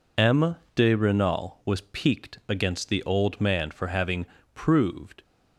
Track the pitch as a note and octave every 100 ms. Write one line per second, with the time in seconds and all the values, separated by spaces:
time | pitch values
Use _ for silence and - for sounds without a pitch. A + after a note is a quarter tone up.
0 | _ - A2+ C#3 E3 E3+ _ - A#2 A2
1 | G#2+ G2+ F#2+ E2 F#2 - - G2 - -
2 | D3+ A2+ - - - G2 F#2 F2+ - G2+
3 | - G2 G2+ - G#2 F#2 D#2 - F2+ F#2+
4 | F2+ F2+ E2+ - _ - - D#3+ G2 D2+
5 | G#2 - _ _ _